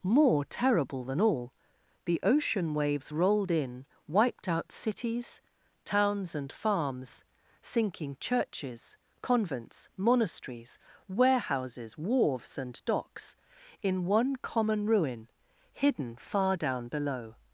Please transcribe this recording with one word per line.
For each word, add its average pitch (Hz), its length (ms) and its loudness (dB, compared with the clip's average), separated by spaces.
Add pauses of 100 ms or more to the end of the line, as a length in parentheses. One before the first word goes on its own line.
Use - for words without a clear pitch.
More 208 420 6
terrible 156 580 0
than 131 180 0
all, 135 320 2 (520)
the 175 180 2
ocean 196 500 2
waves 147 400 0
rolled 185 400 2
in 131 340 -2 (220)
wiped 208 400 0
out 165 240 -2
cities, 233 720 -6 (420)
towns, 202 500 0
and 139 180 -4
farms, 143 720 -2 (380)
sinking 170 580 -2
churches, - 760 -4 (240)
convents, 185 760 -2
monasteries, 185 800 0 (300)
warehouses, 156 920 0
wharves, 170 600 0
and 127 280 -6
docks, - 500 -2 (460)
in 185 240 0
one 240 320 2
common 214 480 0
ruin, 147 440 0 (420)
hidden 131 440 0
far 190 400 0
down 127 320 -2
below. 131 480 -4 (180)